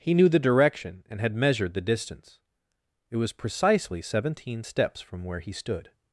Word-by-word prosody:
He 170 +1 +1
knew 180 +1 +8
the 170 0 +5
direction 130 - +3
and 105 -1 -9
had 115 -2 -1
measured 115 -8 +1
the 95 -2 -5
distance. 115 0 -4 0.7
It 115 - -4
was 115 -2 -1
precisely 115 - 0
seventeen 120 - -4
steps - - -2
from 90 0 -13
where 90 -1 -7
he 95 - -11
stood. - - -7
115 Hz, 175 wpm, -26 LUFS, 95-145 Hz, 0.7 s, knew